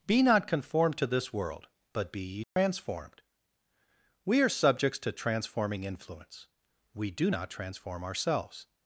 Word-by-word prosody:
"Be 235 +6 +6
not 225 -6 +7
conformed 160 +1 +2
to 140 -4 +1
this 125 +1 -1
world, 105 -3 -5 0.3
but - - -3
be 100 - -6
ye 95 +3 -7
transformed" 185 +8 -2 1.0
we 245 +8 +5
are 260 - +7
subjects 135 - +3
to - - -3
transforming 105 -3 -2
influence, 95 -3 -11 0.5
we 105 -1 -4
do 85 - +1
not - - -2
transform 95 -1 -9
ourselves. 95 +1 -2
125 Hz, 140 wpm, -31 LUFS, -, 1.0 s, not